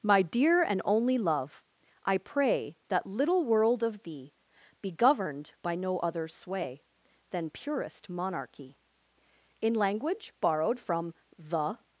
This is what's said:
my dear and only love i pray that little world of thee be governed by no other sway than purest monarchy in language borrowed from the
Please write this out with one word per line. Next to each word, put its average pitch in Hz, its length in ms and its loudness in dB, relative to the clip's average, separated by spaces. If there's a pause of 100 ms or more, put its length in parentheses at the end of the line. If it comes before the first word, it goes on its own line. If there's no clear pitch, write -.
my 202 200 6
dear 302 400 4
and 190 200 0
only 240 360 2
love 151 440 -2 (420)
i 196 120 2
pray 185 580 0 (120)
that - 180 0
little 294 400 0
world 226 380 2
of 220 180 -4
thee 147 320 -12 (480)
be 196 100 -4
governed 185 720 0
by 170 140 -2
no 185 240 -2
other 165 280 -2
sway 160 540 -8 (480)
than 165 220 -4
purest - 580 -6
monarchy 165 680 -6 (840)
in 226 140 2
language 220 680 -2
borrowed 160 380 2
from 170 340 -4 (240)
the 156 400 -2 (240)